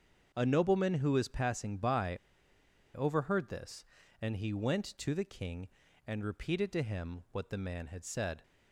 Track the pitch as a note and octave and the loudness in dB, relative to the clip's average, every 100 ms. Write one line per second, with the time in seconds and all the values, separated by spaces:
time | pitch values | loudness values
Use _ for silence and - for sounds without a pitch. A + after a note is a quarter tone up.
0 | _ _ _ - B2 C#3+ F3 F#3+ F#3+ E3 | _ _ _ 2 4 6 6 4 4 4
1 | C#3+ C3+ A#2+ - B2 A#2 G#2+ G2 A#2 C3 | 4 4 2 0 0 0 -4 0 2 2
2 | F2+ F2 _ _ _ _ _ _ _ - | 2 -2 _ _ _ _ _ _ _ -2
3 | D3 D3+ C3+ G3 C3+ F2+ - - - - | 2 2 2 0 0 -8 -8 -14 -18 -20
4 | - _ A2+ G#2 G#2+ G2+ A2+ F#3 - - | -20 _ -2 0 -2 0 2 0 -2 -6
5 | - D#3 G3 - F#2 E2+ F#2+ _ _ _ | -2 -2 -4 -6 -6 -6 -10 _ _ _
6 | - G#2+ G#2 G2+ - F3 G3+ F3 A2+ G2 | -6 -4 -4 -4 -4 -2 0 -2 -2 -2
7 | E2+ F2 - G2 - G2+ F#2 F2 D#2 F2+ | -4 -8 -8 -8 -4 -4 -4 -4 -6 -10
8 | - - F#2+ D#2+ _ _ _ | -6 -4 -4 -4 _ _ _